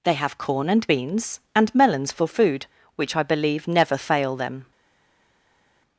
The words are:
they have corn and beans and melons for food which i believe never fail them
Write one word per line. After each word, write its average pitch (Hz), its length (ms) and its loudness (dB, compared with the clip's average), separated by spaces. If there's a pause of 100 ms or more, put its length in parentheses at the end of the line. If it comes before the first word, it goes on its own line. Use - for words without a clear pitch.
they 170 120 0
have 139 220 -6
corn 139 320 -4
and 214 180 2
beans 156 540 -4 (120)
and 214 220 2
melons 175 380 2
for 165 140 -2
food 160 400 0 (280)
which 143 200 -4
i 156 80 2
believe 151 440 -2
never 170 300 2
fail 139 380 -2
them 127 300 -8 (1300)